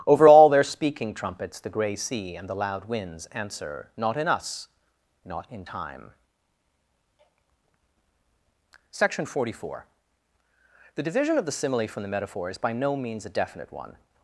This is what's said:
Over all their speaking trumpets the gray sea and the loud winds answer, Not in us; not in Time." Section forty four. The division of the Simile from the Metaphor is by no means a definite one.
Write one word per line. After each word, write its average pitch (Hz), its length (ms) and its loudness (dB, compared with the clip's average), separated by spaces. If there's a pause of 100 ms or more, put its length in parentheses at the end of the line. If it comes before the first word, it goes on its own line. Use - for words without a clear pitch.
Over 147 200 8
all 151 220 12
their 143 160 6
speaking 139 500 -4
trumpets 95 460 -8
the 104 100 -10
gray 107 260 -2
sea 98 400 -8
and 92 120 -12
the 95 80 -6
loud 98 300 -6
winds 95 460 -8
answer, 92 640 -10
Not 113 200 -2
in 156 100 -2
us; - 400 -4 (580)
not 87 240 -10
in 95 160 -14
Time." 69 480 -12 (2750)
Section 196 340 -2
forty 117 320 -4
four. - 320 -12 (1080)
The 156 60 -4
division 277 340 0
of 226 80 0
the 143 80 -4
Simile 123 340 -2
from 107 160 -8
the 101 60 -8
Metaphor 98 420 -4
is 98 80 -12
by 117 140 -2
no 139 240 -2
means 113 280 -8
a 107 40 -12
definite 92 420 -4
one. 67 260 -14 (260)